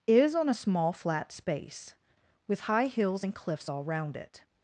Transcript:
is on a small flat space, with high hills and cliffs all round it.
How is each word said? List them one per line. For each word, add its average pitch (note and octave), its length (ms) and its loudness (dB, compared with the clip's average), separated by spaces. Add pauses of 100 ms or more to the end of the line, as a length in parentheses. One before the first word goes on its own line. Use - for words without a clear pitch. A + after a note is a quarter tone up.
is C#4 280 8
on E4 120 2
a C4+ 60 2
small F3 400 0
flat D#3+ 400 -4
space, - 640 -8 (520)
with G3+ 140 -2
high A3+ 260 2
hills G3 380 0
and G3 120 -4
cliffs - 340 -6
all C#3+ 160 -6
round D#3 340 -4
it. - 280 -16 (200)